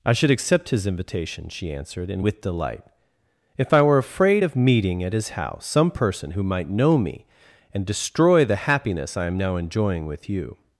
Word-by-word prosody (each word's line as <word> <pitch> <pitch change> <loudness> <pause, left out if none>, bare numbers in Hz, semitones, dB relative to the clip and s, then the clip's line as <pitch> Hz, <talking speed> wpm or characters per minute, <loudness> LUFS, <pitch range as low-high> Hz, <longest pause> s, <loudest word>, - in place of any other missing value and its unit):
"I 115 - +4
should 140 +5 +3
accept 175 +7 +2
his 105 -6 -1
invitation," 90 -3 -6
she - - -8
answered, 80 +6 -9
"and 100 0 -4
with 105 0 -1
delight, 85 -8 -5 0.7
if 130 +2 -2
I 150 -2 +9
were 145 -1 +6
afraid 190 +8 +3
of 165 -7 0
meeting 110 -8 +3
at 90 +3 -4
his 110 -2 -2
house - - -8
some 155 +3 +3
person 95 - -3
who 100 +2 -4
might 95 -2 -3
know 135 +11 +4
me, 100 - -4 0.5
and 100 -1 -4
destroy 160 - +4
the 105 -6 0
happiness 120 - -1
I 90 -2 -2
am 90 +2 -3
now 95 -1 -2
enjoying 85 -1 -2
with 75 -1 -11
you." 95 -3 -6
100 Hz, 195 wpm, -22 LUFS, 90-135 Hz, 0.7 s, I